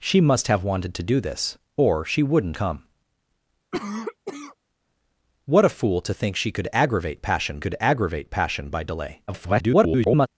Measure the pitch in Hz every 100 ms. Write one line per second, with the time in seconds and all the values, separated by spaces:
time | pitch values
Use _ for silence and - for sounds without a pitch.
0 | - 190 156 127 - 104 98 95 92 -
1 | 87 131 87 - - - _ - 127 80
2 | 82 - 139 160 92 78 98 73 _ _
3 | _ _ _ _ _ _ _ 359 208 208
4 | 226 - - 285 294 - _ _ _ _
5 | _ _ _ _ - 170 202 - 113 90
6 | - - 107 92 113 101 87 113 143 104
7 | 82 - - 87 - 73 92 - 113 135
8 | 92 78 - 101 80 - 71 80 76 80
9 | 71 - - 95 90 101 95 151 165 131
10 | 110 147 135